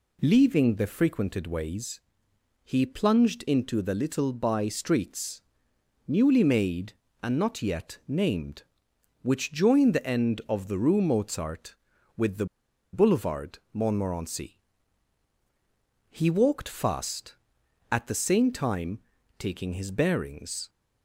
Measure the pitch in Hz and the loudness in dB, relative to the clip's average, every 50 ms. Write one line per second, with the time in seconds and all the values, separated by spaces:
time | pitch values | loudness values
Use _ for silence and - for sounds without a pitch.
0 | _ _ _ _ - 143 202 254 277 254 - 160 135 120 107 92 104 - - - | _ _ _ _ 2 4 6 6 6 6 6 4 4 4 4 2 -2 -4 0 0
1 | 165 160 - - 101 92 - 98 80 80 82 82 80 78 87 107 120 - - - | 0 0 2 -2 -4 -2 -2 -6 -6 -4 -6 -4 -4 -4 -6 -8 -8 -10 -14 -16
2 | _ _ _ _ _ _ _ _ _ _ _ _ _ _ - 131 131 131 - - | _ _ _ _ _ _ _ _ _ _ _ _ _ _ 0 0 0 0 -2 0
3 | - 208 220 233 240 220 180 - - - 147 131 120 - 123 110 95 98 95 101 | 2 4 6 6 4 4 2 -4 -2 0 0 0 0 0 -2 -2 0 0 -2 -2
4 | 135 156 - - 143 135 127 120 123 113 110 107 107 107 - - - - 170 120 | -2 -2 -2 -2 -2 -2 -2 -2 -2 0 0 0 -2 -2 -4 -6 -2 0 0 0
5 | 90 - - - - - - - _ _ _ _ _ _ _ _ _ _ _ _ | 0 -4 -8 -10 -10 -10 -12 -14 _ _ _ _ _ _ _ _ _ _ _ _
6 | _ - 143 196 254 285 269 254 196 143 127 113 101 92 85 87 98 107 _ _ | _ -2 2 4 4 6 6 6 6 6 4 4 2 0 -2 -4 -8 -10 _ _
7 | _ _ _ _ - 117 123 147 196 233 240 - 120 101 85 80 - - - - | _ _ _ _ -4 -2 0 0 -2 -2 -4 -4 -4 -4 -4 -4 -8 -12 -20 -18
8 | _ - 131 175 208 170 104 85 73 71 69 - _ _ _ _ _ _ _ _ | _ -6 -2 -2 0 0 0 -2 -4 -8 -14 -16 _ _ _ _ _ _ _ _
9 | _ _ _ _ - 120 135 131 - - 147 147 185 226 262 285 277 247 165 - | _ _ _ _ -2 -2 -2 -2 -2 -10 -2 2 2 4 4 6 4 4 2 2
10 | - 131 127 120 120 117 113 110 - - 113 101 95 98 101 92 110 151 190 214 | -2 -2 0 0 2 0 0 -2 -2 -4 -4 -4 -2 -4 -4 0 2 2 2 2
11 | 196 160 123 107 101 - - - 82 78 80 - _ - _ _ _ _ _ _ | 2 2 0 0 0 -4 -6 -6 -6 -6 -8 -10 _ -20 _ _ _ _ _ _
12 | _ _ _ - 113 107 95 101 104 92 _ _ _ _ _ _ _ _ - - | _ _ _ -2 -2 -2 0 -2 -4 -4 _ _ _ _ _ _ _ _ 2 2
13 | 196 226 185 117 - 90 76 71 73 - - - _ _ - 104 110 110 107 101 | 4 4 4 2 0 -4 -4 -4 -8 -12 -16 -20 _ _ -4 -2 0 0 0 0
14 | 98 92 87 85 80 - - - 67 - _ _ _ _ _ _ _ _ _ _ | -2 -2 -4 -6 -8 -8 -8 -10 -10 -12 _ _ _ _ _ _ _ _ _ _
15 | _ _ _ _ _ _ _ _ _ _ _ _ _ _ _ _ _ _ _ _ | _ _ _ _ _ _ _ _ _ _ _ _ _ _ _ _ _ _ _ _
16 | _ _ _ - 160 165 165 190 240 285 285 - - - - - - 113 80 65 | _ _ _ -2 0 0 2 4 2 2 2 -2 -10 -14 -8 -4 -2 -2 -2 -2
17 | - - - - _ - _ _ _ _ _ _ _ _ _ _ _ _ 117 120 | -6 -10 -10 -12 _ -18 _ _ _ _ _ _ _ _ _ _ _ _ -2 -2
18 | - - 110 - - - 180 220 247 254 247 - 147 123 101 90 85 85 104 - | -2 -4 -6 -4 0 2 2 4 2 2 0 -2 -2 -2 -2 -2 -4 -6 -6 -8
19 | _ _ _ _ _ _ _ _ - 101 90 - 92 90 90 92 98 98 95 - | _ _ _ _ _ _ _ _ -6 -6 -6 -4 -6 -6 -6 -6 -8 -6 -2 -2
20 | 151 185 180 120 80 69 69 - - - - - - - _ _ _ _ _ _ | 0 0 0 -2 -4 -6 -12 -16 -12 -12 -10 -10 -12 -14 _ _ _ _ _ _